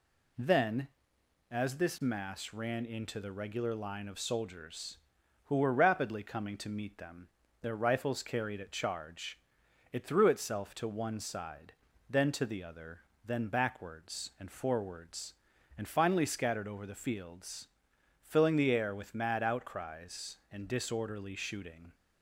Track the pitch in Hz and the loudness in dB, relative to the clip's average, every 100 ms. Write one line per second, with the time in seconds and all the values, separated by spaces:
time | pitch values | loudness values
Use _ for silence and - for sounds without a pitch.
0 | _ _ _ - 131 170 113 113 139 _ | _ _ _ -6 6 6 6 0 -2 _
1 | _ _ _ _ _ 120 131 139 175 - | _ _ _ _ _ 0 0 2 0 2
2 | 131 107 95 92 - 104 113 117 117 113 | 0 0 -4 -6 -10 -4 -2 -2 -4 -4
3 | 110 113 101 98 104 117 120 110 104 101 | -4 -6 -6 -6 -4 0 0 0 -4 -6
4 | 101 95 - 117 110 87 78 - - - | -8 -6 -2 -2 -2 -8 -14 -12 -12 -14
5 | _ _ _ _ _ 139 139 123 180 180 | _ _ _ _ _ 2 4 8 6 6
6 | 104 107 101 117 101 101 107 104 101 - | 0 -2 -6 -6 -4 -6 -6 -6 -6 -10
7 | 87 87 90 _ _ _ 117 113 117 127 | -14 -14 -18 _ _ _ -6 2 4 4
8 | 139 120 - 120 107 101 95 - 110 87 | 2 -2 -2 -2 -2 -6 -6 -2 -2 -2
9 | 78 87 - - _ _ _ _ _ 123 | -8 -10 -12 -12 _ _ _ _ _ -8
10 | - 160 214 131 - 107 101 - 113 104 | 2 8 8 6 0 -4 -4 -4 -4 -2
11 | 113 107 - 101 82 73 80 - _ _ | -2 -2 -4 -6 -8 -10 -18 -20 _ _
12 | - 135 139 - 120 104 87 82 80 85 | 0 2 2 2 -2 -2 -8 -12 -14 -14
13 | _ _ - 120 110 127 127 - 90 80 | _ _ -4 -2 0 2 2 -2 -12 -12
14 | 85 - - _ 95 - 135 120 98 85 | -12 -10 -10 _ -14 -4 0 0 0 -8
15 | 85 - - _ _ _ _ - 104 - | -12 -12 -12 _ _ _ _ -10 -2 4
16 | 170 185 151 - 123 113 104 101 101 98 | 6 6 2 2 0 0 -4 -8 -10 -6
17 | - 107 87 90 - - - _ _ _ | -4 -4 -6 -14 -12 -12 -14 _ _ _
18 | _ _ - 156 160 156 139 120 107 101 | _ _ 2 6 8 8 6 6 2 -4
19 | 98 110 117 113 113 120 - 98 82 80 | -6 -2 0 2 2 2 -4 -8 -8 -12
20 | 90 - - - _ 101 98 123 - 113 | -12 -10 -12 -14 _ -10 -2 -2 0 -2
21 | 110 104 98 95 - 104 87 82 87 _ | -2 -6 -8 -8 -6 -6 -8 -14 -20 _
22 | _ _ | _ _